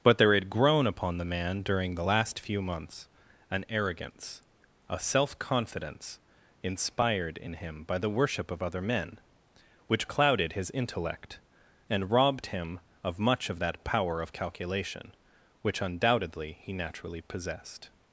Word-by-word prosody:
But 120 -1 +9
there 105 -1 +9
had 100 -2 +3
grown 140 +6 +6
upon 90 -3 -2
the 85 - -4
man 90 +2 -2
during 95 -2 0
the 85 0 -3
last 110 +4 +3
few 105 -3 -3
months 85 -5 -7 0.4
an 95 0 -1
arrogance, 105 -6 -3 0.5
a - - -3
self 140 +1 +3
confidence 125 -5 -3 0.4
inspired 95 -1 +1
in 85 - -9
him 80 -2 -10
by 90 +3 -2
the 110 - 0
worship 135 +3 +1
of 90 +1 -5
other 90 +1 -3
men, 115 +5 -2 0.7
which - - +2
clouded 140 - +4
his 95 -3 -3
intellect, 115 - -5 0.5
and 95 0 0
robbed 130 +2 +5
him 90 -2 -6 0.2
of 90 -1 -4
much 125 +3 +3
of 100 -5 -5
that 85 -2 -3
power 85 -2 +1
of 80 - -7
calculation 95 +2 -5 0.5
which - - -1
undoubtedly 90 -5 +1
he 100 - -9
naturally 85 -1 -7
possessed. - - -9
95 Hz, 150 wpm, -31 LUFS, 85-110 Hz, 0.7 s, But